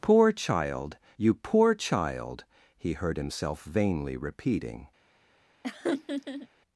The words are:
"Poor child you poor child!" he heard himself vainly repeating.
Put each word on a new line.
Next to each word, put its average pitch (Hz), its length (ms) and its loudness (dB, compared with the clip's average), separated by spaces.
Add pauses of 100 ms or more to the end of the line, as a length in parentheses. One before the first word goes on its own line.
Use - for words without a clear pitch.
"Poor 220 300 6
child 73 640 -2 (200)
you 107 180 4
poor 220 400 4
child!" 90 720 -4 (320)
he 82 160 -4
heard 80 240 -2
himself 73 480 -6
vainly 76 520 -2
repeating. 69 720 -6 (1900)